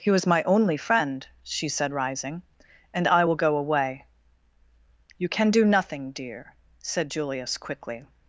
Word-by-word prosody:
"He - - +1
was 190 -2 +4
my 170 -2 +4
only 190 -4 +3
friend," 140 -7 0 0.2
she 150 - -4
said, 145 0 -1
rising, 135 +4 -4 0.5
"and 180 0 0
I 175 -1 +6
will 165 -1 +3
go 155 -1 +2
away." 140 -3 -1 1.1
"You 180 - -2
can 215 +4 +2
do 225 +1 +5
nothing, 175 -10 +1
dear," 130 -4 -12 0.3
said 155 - -3
Julius, 135 -4 -4
quickly. 120 +3 -10
150 Hz, 150 wpm, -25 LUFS, 135-180 Hz, 1.1 s, I